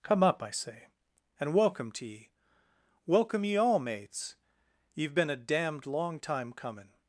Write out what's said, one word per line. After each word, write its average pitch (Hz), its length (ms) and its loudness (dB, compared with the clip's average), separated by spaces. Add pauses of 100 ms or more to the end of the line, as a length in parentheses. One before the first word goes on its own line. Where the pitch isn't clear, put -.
Come 196 200 4
up, 185 180 4
I 110 80 -8
say, - 380 -10 (520)
and 147 140 -2
welcome 175 400 2
to - 120 -10
ye! 110 260 -16 (720)
Welcome 208 400 2
ye 202 100 0
all, 220 220 4
mates. 113 580 -6 (580)
Ye've 151 200 -4
been 165 160 2
a 139 60 -2
damned 151 500 -2
long 156 340 -4
time 123 340 -6
comin'." 104 380 -12 (160)